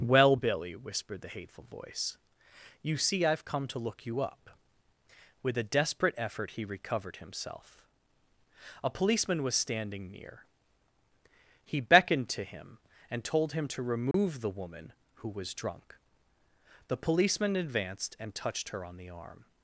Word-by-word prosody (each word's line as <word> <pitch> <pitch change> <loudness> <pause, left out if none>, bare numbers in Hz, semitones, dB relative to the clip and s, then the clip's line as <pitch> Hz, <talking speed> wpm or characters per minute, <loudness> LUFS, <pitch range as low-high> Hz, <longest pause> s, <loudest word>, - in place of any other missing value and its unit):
"Well, 135 +3 +9
Billy!" 115 -9 -1
whispered - - -6
the - - -13
hateful - - -13
voice, - - -5 0.7
"you 155 0 -1
see 175 +5 +3
I've 155 0 +2
come 140 -2 -3
to 130 - -6
look 115 +2 -7
you 120 +4 -2
up." - - -6 0.9
With 125 -2 -1
a 110 -3 -3
desperate 150 +5 +3
effort 110 -3 -5
he 110 - -6
recovered 100 -2 -6
himself. - - -10 1.0
A - - 0
policeman 190 -6 +2
was 130 - +2
standing 100 -6 -1
near. 100 - -16 1.2
He 145 -3 -2
beckoned 165 - +8
to - - -3
him, - - -16 0.3
and 120 -1 -5
told 155 -1 +2
him 155 -2 -2
to 130 - -5
remove 135 +7 0
the 110 -2 -2
woman, 85 -4 -11 0.2
who 115 - -9
was 100 -3 -6
drunk. - - -8 0.9
The - - -1
policeman 190 +4 +2
advanced 110 - -3
and 110 -2 -10
touched - - -4
her 90 - -7
on 90 0 -14
the 90 0 -15
arm. 85 -1 -16
125 Hz, 150 wpm, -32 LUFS, 105-155 Hz, 1.2 s, Well